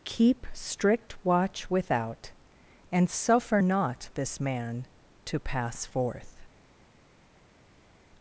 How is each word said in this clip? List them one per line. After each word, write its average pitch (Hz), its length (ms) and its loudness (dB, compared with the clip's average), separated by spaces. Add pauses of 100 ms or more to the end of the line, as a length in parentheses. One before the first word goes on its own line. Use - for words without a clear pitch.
Keep - 480 4
strict - 680 0
watch 180 460 0
without; 120 640 -2 (600)
and 180 180 4
suffer 226 520 2
not 185 560 0
this - 240 -6
man 123 480 -4 (380)
to 156 140 -4
pass 120 460 -4
forth!" - 560 -6 (1800)